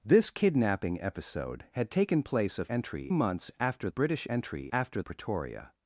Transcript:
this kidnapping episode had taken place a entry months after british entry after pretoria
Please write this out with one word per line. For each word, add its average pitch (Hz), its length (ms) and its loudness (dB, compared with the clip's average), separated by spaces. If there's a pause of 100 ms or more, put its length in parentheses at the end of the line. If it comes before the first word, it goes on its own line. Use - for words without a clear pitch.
this 202 280 6
kidnapping 107 680 2
episode 67 720 -6
had 120 180 -2
taken 180 320 2
place 110 340 0
a 90 100 -2
entry 85 420 -4
months 107 480 2
after 123 300 -2
british 147 400 0
entry 76 440 -4
after 123 300 -2
pretoria 67 720 -6 (140)